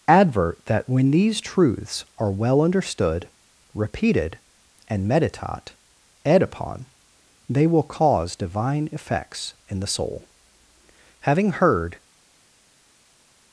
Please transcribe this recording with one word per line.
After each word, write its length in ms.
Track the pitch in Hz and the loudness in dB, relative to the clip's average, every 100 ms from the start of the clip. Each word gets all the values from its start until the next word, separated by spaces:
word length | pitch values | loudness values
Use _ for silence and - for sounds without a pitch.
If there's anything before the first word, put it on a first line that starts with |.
| - | 6
Advert 580 | 175 190 104 85 - | 6 6 2 0 -2
that 240 | - 107 - | -2 -2 0
when 220 | 127 135 | 2 4
these 280 | 160 214 214 | 4 2 -2
truths 640 | - - 156 - - - - - | -4 2 2 2 -8 -12 -12 -4
are 140 | 107 | -4
well 300 | 98 117 135 | 0 2 4
understood, 680 | 165 185 - - 90 82 - _ _ _ _ | 4 0 -4 -2 0 0 -6 _ _ _ _
repeated, 640 | - 104 - 226 139 80 - _ _ _ _ _ | -6 -6 0 0 2 -2 -8 _ _ _ _ _
and 200 | 104 98 | -2 0
meditat 680 | 147 123 - - - - - _ _ _ _ | 2 0 -4 -10 -10 -14 -20 _ _ _ _
ed 160 | 139 180 | 2 2
upon, 460 | 131 - - - 131 _ _ _ _ _ - | 2 -4 -12 -12 -16 _ _ _ _ _ -4
they 200 | 131 160 | 0 4
will 160 | 165 | 2
cause 520 | - - 156 104 87 | 0 0 2 2 -2
divine 540 | - 95 101 123 147 151 | -6 -6 -4 -2 -2 -4
effects 600 | 151 - 113 - - - - _ | -10 -6 -6 -6 -14 -14 -16 _
in 120 | 95 | -8
the 80 | 101 | -6
soul. 400 | - - - - _ _ _ _ _ _ _ _ _ | -6 -6 -8 -16 _ _ _ _ _ _ _ _ _
Having 320 | - 151 208 | 0 0 0
heard 440 | - 175 98 85 - _ _ _ _ _ _ _ _ _ _ _ _ _ _ _ | 2 2 2 -2 -10 _ _ _ _ _ _ _ _ _ _ _ _ _ _ _